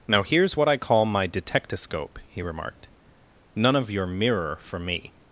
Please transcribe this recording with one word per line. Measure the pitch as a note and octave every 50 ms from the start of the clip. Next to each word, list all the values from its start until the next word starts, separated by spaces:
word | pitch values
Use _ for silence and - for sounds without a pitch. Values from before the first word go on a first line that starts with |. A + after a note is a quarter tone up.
| -
"Now, | - G#2+ G2+ G2
here's | - D3+ E3 F#3+ F#3 -
what | D3+ D3
I | D3 D3
call | C3 - - B2 A2 A2
my | A2 G2+ G2 F#2+
detectascope," | F2 - G2 - - - - - - - F#2 - - - D#2+ D2 - - - -
he | - - -
remarked. | F2 F2 D#2+ D#2+ - - - - - - - _ _ - - _ _ _ _ _ _ _ _
"None | G#2+ A2 B2+ C3+
of | C#3 B2+ G#2
your | G2+ G2 F#2+
mirror | F2+ F2+ F#2+ G#2+ B2 A#2 F#2+ E2 D2+ D2+ -
for | - - - F2
me." | F2 F2+ F2 E2 - - _ - - _